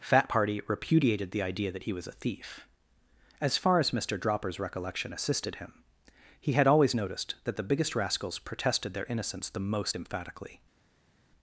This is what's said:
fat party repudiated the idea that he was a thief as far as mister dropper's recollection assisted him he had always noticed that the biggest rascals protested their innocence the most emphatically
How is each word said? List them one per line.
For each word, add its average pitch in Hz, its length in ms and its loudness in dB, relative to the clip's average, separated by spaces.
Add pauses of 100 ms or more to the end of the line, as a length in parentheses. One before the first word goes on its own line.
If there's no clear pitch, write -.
fat - 300 4
party 104 360 2
repudiated 107 640 2
the 104 100 -2
idea 95 320 -2
that 95 100 -8
he 107 100 -2
was 87 140 -6
a 92 60 -10
thief - 520 -8 (760)
as 143 160 0
far 180 240 4
as - 120 0
mister 110 240 -2
dropper's 104 420 -2
recollection 90 540 -6
assisted - 420 -2
him - 180 -14 (680)
he 143 120 -2
had 131 140 6
always 143 280 6
noticed 98 400 -4 (120)
that 107 100 -2
the 107 80 -4
biggest 139 320 0
rascals 98 420 -2
protested - 560 -2
their 98 140 -4
innocence 104 420 -4
the - 100 -6
most 101 380 -2
emphatically - 680 -8 (840)